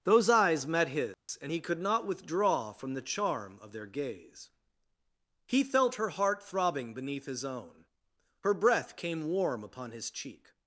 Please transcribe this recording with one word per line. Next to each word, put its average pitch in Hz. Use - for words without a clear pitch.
Those 214
eyes 170
met 165
his, 131
and 143
he 165
could 165
not 208
withdraw 151
from 131
the 135
charm 117
of 104
their 107
gaze. 110
He 269
felt 262
her 208
heart 196
throbbing 147
beneath 135
his 127
own; 123
her 202
breath 190
came 165
warm 156
upon 120
his 113
cheek. -